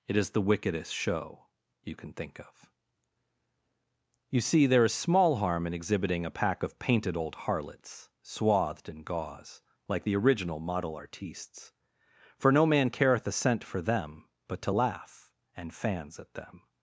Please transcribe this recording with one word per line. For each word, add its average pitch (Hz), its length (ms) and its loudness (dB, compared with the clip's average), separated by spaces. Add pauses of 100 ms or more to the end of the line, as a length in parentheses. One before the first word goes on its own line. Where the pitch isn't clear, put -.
It 98 100 2
is 104 140 0
the 110 100 2
wickedest 92 520 0
show - 540 -4 (360)
you 80 120 -8
can 78 180 -14
think - 260 -10
of. - 300 -20 (1600)
You 127 120 2
see 151 240 4
there 123 200 6
is 110 80 2
small 170 420 2
harm 87 320 0
in 85 60 -4
exhibiting 87 520 -2
a 82 60 -6
pack 98 320 0
of - 160 -8
painted 107 360 -2
old 80 200 -4
harlots, - 760 -8 (140)
swathed 95 680 0
in 80 140 -12
gauze, 78 580 -8 (260)
like 92 200 -2
the 101 120 2
original 98 440 2
model 85 360 -4
artistes, - 760 -14 (640)
for 135 160 6
no 156 140 6
man 143 240 4
careth 131 360 2
a 101 60 -2
cent 120 320 0
for - 160 -6
them 82 480 -4 (200)
but 92 140 -8
to 101 100 -2
laugh 104 600 -2 (240)
and 85 180 -10
fans 87 440 -4
at - 160 -18
them. 85 300 -16 (180)